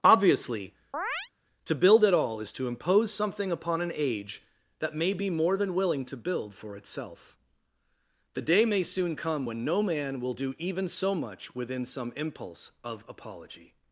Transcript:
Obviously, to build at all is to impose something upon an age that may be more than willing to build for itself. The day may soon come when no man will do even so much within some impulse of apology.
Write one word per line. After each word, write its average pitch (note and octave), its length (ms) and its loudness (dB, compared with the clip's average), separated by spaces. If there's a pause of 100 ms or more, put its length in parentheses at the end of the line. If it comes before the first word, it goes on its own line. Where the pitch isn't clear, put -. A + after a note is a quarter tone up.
Obviously, D3 680 4 (920)
to D#3+ 100 0
build G3 300 8
at G3 80 6
all A#2+ 280 2
is G#2 120 -6
to B2+ 140 -2
impose F#3+ 460 4
something G3+ 380 -2
upon E3 300 -2
an F3 140 -2
age A2 480 -4 (360)
that D3+ 160 -4
may E3+ 180 0
be F#3+ 160 -2
more E3+ 280 0
than F#3+ 180 -2
willing E3+ 300 0
to C3+ 120 -8
build G#2+ 360 -4
for G#2 240 -12
itself. - 600 -10 (960)
The C3 80 -4
day E3+ 240 4
may G#3 180 0
soon F3 320 0
come D3+ 320 -4
when A#2 200 -4
no F3+ 180 0
man C#3+ 380 -2
will B2+ 120 -2
do C3+ 280 -4
even F3+ 300 -2
so F#3+ 280 0
much A#2 400 -8
within B2 300 -4
some A#2+ 300 -4
impulse C3 560 -8 (120)
of A2+ 240 -10
apology. E2+ 680 -16 (180)